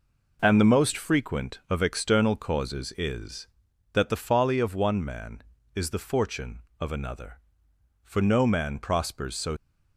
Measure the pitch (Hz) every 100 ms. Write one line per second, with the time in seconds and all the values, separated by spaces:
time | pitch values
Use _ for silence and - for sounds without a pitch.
0 | _ _ _ _ 107 107 107 127 147 -
1 | - 156 - 73 65 - _ 90 90 -
2 | - 107 110 104 - 76 65 67 64 -
3 | 82 60 53 - - _ _ _ _ -
4 | 98 107 - 120 127 131 113 95 101 104
5 | 73 58 55 57 - _ _ 101 85 -
6 | - 131 107 - 62 58 - _ 78 76
7 | 65 62 58 - _ _ _ _ _ _
8 | _ 101 101 110 127 90 73 71 - 87
9 | 80 - 67 - 85 78 _ _ _